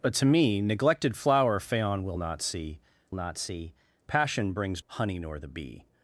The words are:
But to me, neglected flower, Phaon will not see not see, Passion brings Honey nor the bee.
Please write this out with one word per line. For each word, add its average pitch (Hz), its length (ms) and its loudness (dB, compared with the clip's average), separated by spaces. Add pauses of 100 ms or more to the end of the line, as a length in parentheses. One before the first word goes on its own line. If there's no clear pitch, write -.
But 123 140 0
to - 100 2
me, 135 360 4
neglected 117 540 2
flower, 135 440 4
Phaon 101 440 0
will 92 140 -4
not 82 260 -4
see 78 380 -6 (340)
not 87 240 -6
see, 85 360 -8 (360)
Passion 143 440 2
brings 95 340 -2
Honey 98 300 -4
nor 78 220 -8
the 76 80 -12
bee. 69 380 -12 (180)